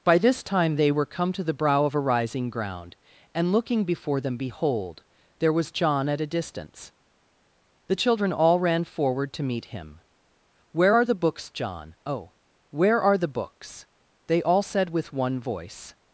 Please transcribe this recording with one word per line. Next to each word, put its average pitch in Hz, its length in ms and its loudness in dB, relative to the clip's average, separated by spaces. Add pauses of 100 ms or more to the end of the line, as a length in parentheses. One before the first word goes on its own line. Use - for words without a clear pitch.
By 170 140 6
this 233 240 2
time 165 360 0
they 147 140 4
were 147 140 2
come 180 280 -2
to 190 100 -4
the 156 100 -2
brow 143 320 2
of 143 80 0
a 151 60 0
rising 123 500 0
ground; 95 460 -6 (400)
and 170 160 0
looking 226 320 2
before 160 360 -2
them, 131 160 -2
behold, 117 680 -4 (340)
there 160 160 2
was 160 180 -2
John 147 380 0
at 147 120 -2
a 156 40 -2
distance! - 680 -8 (920)
The 190 100 -2
children 208 380 0
all 165 260 4
ran 170 240 2
forward 139 500 -2
to 139 160 -4
meet 117 160 -4
him. 80 360 -12 (720)
"Where 185 240 4
are 233 100 6
the 220 160 0
books, 165 300 -2
John? 85 560 -10
Oh, 127 260 -8 (380)
where 196 320 2
are 202 160 4
the 175 100 0
books?" - 600 -10 (400)
they 170 140 2
all 180 200 2
said 190 260 -2
with 165 240 -4
one 131 260 -2
voice. 101 560 -8 (200)